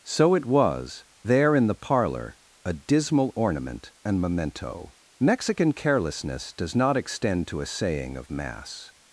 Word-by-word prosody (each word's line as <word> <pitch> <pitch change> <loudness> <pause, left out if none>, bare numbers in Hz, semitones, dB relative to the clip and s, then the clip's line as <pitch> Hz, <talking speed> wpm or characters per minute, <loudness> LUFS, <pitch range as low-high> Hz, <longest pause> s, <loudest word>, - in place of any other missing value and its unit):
So 165 +4 +4
it 175 - 0
was, 85 - +1 0.2
there 140 +6 +5
in 125 -5 +5
the 105 - 0
parlor, - - -1 0.3
a 90 - -3
dismal 140 - +1
ornament 75 - -3
and 100 -3 0
memento. 85 -4 -5 0.3
Mexican 190 - +2
carelessness 130 - -2
does 85 - -6
not 130 +3 +3
extend 95 -8 -2
to 75 - -6
a 70 - -6
saying 65 -3 -4
of - - -14
mass. 70 -3 -9
110 Hz, 145 wpm, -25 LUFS, -, 0.3 s, there